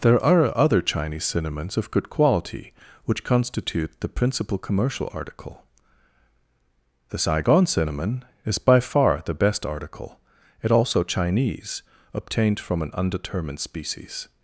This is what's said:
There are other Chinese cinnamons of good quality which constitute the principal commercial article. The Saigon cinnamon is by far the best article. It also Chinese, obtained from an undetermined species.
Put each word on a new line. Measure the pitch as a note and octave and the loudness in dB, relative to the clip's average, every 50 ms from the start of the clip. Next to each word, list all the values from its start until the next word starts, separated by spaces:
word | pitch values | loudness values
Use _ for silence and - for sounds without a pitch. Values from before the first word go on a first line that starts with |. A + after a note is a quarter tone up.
There | - A#2+ A#2+ - - | 6 6 4 6 4
are | C#3 F3+ F3 D3 A2+ - | 4 4 4 4 2 2
other | - C#3 D#3 B2+ F#2 | 2 4 4 4 2
Chinese | - - - D#2+ D2+ D#2 D#2 D#2 - | 2 0 -4 -2 -4 -4 -4 -4 -6
cinnamons | - - E2+ D#2+ D#2 D2 D2 D#2 F#2 - | -2 -2 -2 -2 -2 -4 -4 -6 -4 -4
of | A2+ G#2 - | -4 -4 0
good | - G2+ - - | -2 -2 -2 -2
quality | - - D3+ C#3 A2 F2 - - - - - - _ _ - - - _ _ | 0 2 4 4 4 2 0 -4 -12 -12 -12 -14 _ _ -20 -20 -20 _ _
which | - A2 - _ | -4 -4 -4 _
constitute | - B2 B2 A#2+ - - - - - - F2 D#2+ - _ _ | 2 2 2 2 0 -4 -6 -6 -2 -2 -2 -2 -2 _ _
the | - - | -8 -6
principal | _ - B2 C3 - - A2 - G#2 | _ 0 0 0 0 -2 -4 -2 -4
commercial | F#2 - - G#2 F#2+ A2+ C#3 - - - - - | -4 -2 -2 0 0 0 -2 -2 -4 -8 -6 -6
article. | D#2+ D2+ - - - - - - - _ _ _ _ _ _ _ _ _ _ _ _ _ _ _ _ _ _ _ _ _ _ _ _ _ _ _ _ _ _ | -8 -10 -10 -12 -14 -14 -14 -14 -16 _ _ _ _ _ _ _ _ _ _ _ _ _ _ _ _ _ _ _ _ _ _ _ _ _ _ _ _ _ _
The | - - | -6 -4
Saigon | - F2 D#2+ D#2 D2+ - C#3 F#3 F#3 | -2 0 0 2 4 4 6 6 4
cinnamon | - - - D#2+ D#2 C#2+ C#2+ D#2 G2+ B2+ B2+ - - _ _ _ | 4 2 0 0 0 -2 -4 -4 -4 -4 -6 -8 -14 _ _ _
is | G#2+ G#2 | -6 -6
by | - _ - B2+ B2+ | 0 _ 6 6 6
far | - - - C#3+ C3+ G2 C#2+ D2 - | 4 2 0 2 4 4 2 0 -2
the | F2 D#2+ | -6 -2
best | D2 G2+ G#2 G2+ - - | 2 0 0 0 -2 -6
article. | D2 D2+ D2 D2 C#2+ - - - - - _ _ _ _ _ _ _ _ - - | -6 -6 -6 -10 -12 -12 -14 -14 -14 -14 _ _ _ _ _ _ _ _ -6 0
It | A2+ | 2
also | A#2 G#2 A#2+ - - F#2 E2+ | 4 4 4 2 2 0 0
Chinese, | - - F#2+ F2 F2 F#2 A2 C#3 A2 D#2+ - - - - - _ _ _ _ _ _ - | 0 0 0 0 2 2 2 0 0 -4 -6 -10 -12 -12 -12 _ _ _ _ _ _ -10
obtained | - - - - A#2 A2 G#2+ G#2 - | -10 -8 -4 0 2 2 2 2 0
from | - - F2+ E2+ | -2 -4 -2 -2
an | D#2+ D2 - | -2 -4 -4
undetermined | F2 F#2 F#2 F#2 F2+ - - - F#2 E2 D2 D2 D2 | -2 -2 -2 -2 -4 -6 -6 -6 -6 -4 -6 -8 -8
species. | - - - E2 D2 - - - D2+ - - - - _ _ _ | -10 -10 -10 -10 -8 -8 -10 -10 -12 -14 -14 -14 -14 _ _ _